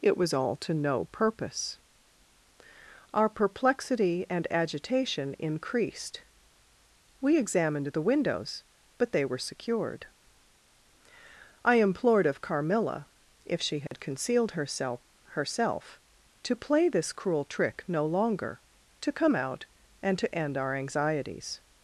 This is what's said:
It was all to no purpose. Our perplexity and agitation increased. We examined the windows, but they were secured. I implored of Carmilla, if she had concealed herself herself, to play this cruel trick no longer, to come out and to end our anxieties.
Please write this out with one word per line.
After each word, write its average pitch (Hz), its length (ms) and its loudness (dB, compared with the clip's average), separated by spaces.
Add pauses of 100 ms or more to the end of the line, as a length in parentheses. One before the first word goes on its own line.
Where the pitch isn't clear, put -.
It - 160 4
was 175 160 0
all 131 240 0
to - 160 -4
no 143 320 0
purpose. - 720 -4 (1400)
Our 214 160 4
perplexity 208 1000 2
and 175 200 -2
agitation 165 880 -2
increased. - 840 -4 (1000)
We 294 160 4
examined 156 500 0
the 156 140 -2
windows, 175 640 0 (340)
but - 140 0
they 147 140 2
were 127 140 -4
secured. - 680 -4 (1600)
I 240 100 6
implored 208 500 6
of 139 160 2
Carmilla, 156 680 -2 (380)
if - 160 -2
she - 180 -4
had 143 200 -10
concealed 226 520 0
herself 139 500 -4 (220)
herself, - 760 -2 (440)
to - 140 -2
play 311 320 4
this 180 240 0
cruel 156 320 0
trick - 420 -2
no 165 180 0
longer, 190 560 0 (400)
to 294 120 -2
come 302 240 2
out 131 300 -4 (360)
and 190 160 0
to - 160 -2
end 143 240 -2
our 135 160 0
anxieties. 139 880 -2 (220)